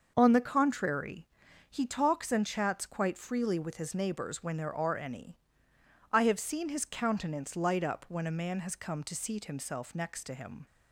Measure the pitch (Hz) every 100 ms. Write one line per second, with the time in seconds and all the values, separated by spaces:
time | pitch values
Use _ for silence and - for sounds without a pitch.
0 | _ - 240 240 247 285 285 - 175 143
1 | - - - _ - - _ - 247 -
2 | 294 330 - 226 208 - 202 196 - -
3 | 190 - - 247 233 175 160 160 156 185
4 | 196 165 - - 170 160 156 - 160 160
5 | 139 120 - - _ _ _ _ _ _
6 | _ 220 226 202 - 302 330 294 - -
7 | 233 214 170 147 139 175 175 180 160 -
8 | - 170 165 160 175 185 175 - - 151
9 | 147 170 - 214 - 139 - 131 123 170
10 | 165 - - 127 104 - 139 _ _